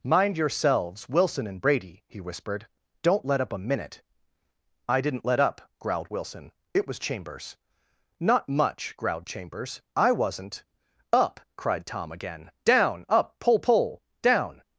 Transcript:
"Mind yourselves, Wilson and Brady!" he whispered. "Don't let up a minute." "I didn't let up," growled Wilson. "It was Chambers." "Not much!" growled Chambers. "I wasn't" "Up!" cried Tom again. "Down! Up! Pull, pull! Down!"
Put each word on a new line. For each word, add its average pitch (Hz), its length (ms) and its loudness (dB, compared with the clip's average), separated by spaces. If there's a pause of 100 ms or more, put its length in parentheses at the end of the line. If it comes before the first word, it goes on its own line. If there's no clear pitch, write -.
"Mind 180 320 4
yourselves, 131 720 0
Wilson 151 380 2
and 95 160 -8
Brady!" 120 460 0
he - 120 -12
whispered. 95 460 -6 (380)
"Don't 180 200 4
let 135 160 0
up 127 140 -2
a 98 60 -6
minute." 104 420 -6 (880)
"I 127 100 2
didn't 131 260 -4
let 123 140 2
up," 127 380 0
growled 87 320 -4
Wilson. 82 440 -8 (200)
"It 208 140 2
was 131 100 -6
Chambers." 82 580 -8 (640)
"Not 214 300 2
much!" 139 480 -2
growled 87 300 -4
Chambers. 98 560 -10 (160)
"I 214 140 4
wasn't" 104 520 -4 (480)
"Up!" 240 300 2 (160)
cried 87 280 -2
Tom 85 280 -8
again. 85 360 -12 (140)
"Down! 160 460 2
Up! - 300 2
Pull, 233 200 4
pull! 190 420 2 (200)
Down!" 139 400 2 (160)